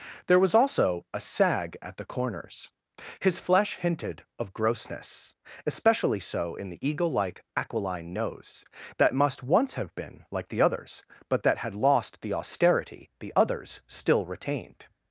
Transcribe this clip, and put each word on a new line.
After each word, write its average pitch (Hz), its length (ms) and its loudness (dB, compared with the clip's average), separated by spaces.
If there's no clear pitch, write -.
There 185 140 6
was 185 160 4
also 120 580 4
a 107 80 -4
sag 104 580 0
at - 180 -12
the 101 80 -8
corners. - 680 -6
His 180 200 2
flesh 190 360 2
hinted 123 500 -4
of 104 120 -4
grossness, - 840 -4
especially 151 520 2
so 87 360 -4
in 98 160 -6
the 85 100 -10
eagle 156 300 0
like 101 320 -2
aquiline 92 560 -4
nose - 540 -6
that - 160 4
must 139 300 2
once 185 320 2
have 101 180 -4
been 78 380 -10
like 95 180 -4
the 104 100 -2
other's, - 440 0
but 127 140 0
that 127 160 4
had 110 160 -6
lost 123 460 2
the 104 120 -4
austerity - 840 0
the 104 160 -10
other's 117 500 0
still 113 400 0
retained. 98 600 -8